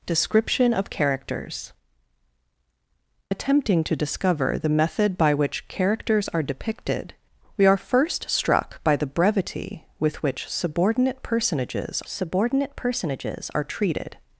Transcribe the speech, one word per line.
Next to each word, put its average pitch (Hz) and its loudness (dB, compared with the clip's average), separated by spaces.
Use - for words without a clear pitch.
DESCRIPTION 226 2
OF - -2
CHARACTERS. - -4
Attempting 226 2
to 160 0
discover 151 0
the 151 -2
method 165 2
by 151 4
which 143 -2
characters 214 0
are 160 0
depicted - -4
we 196 6
are 196 8
first - 0
struck - 0
by 147 4
the 139 0
brevity 180 -2
with 151 0
which - -2
subordinate 214 0
personages - -2
subordinate 233 -2
personages 143 -4
are 147 0
treated. - -4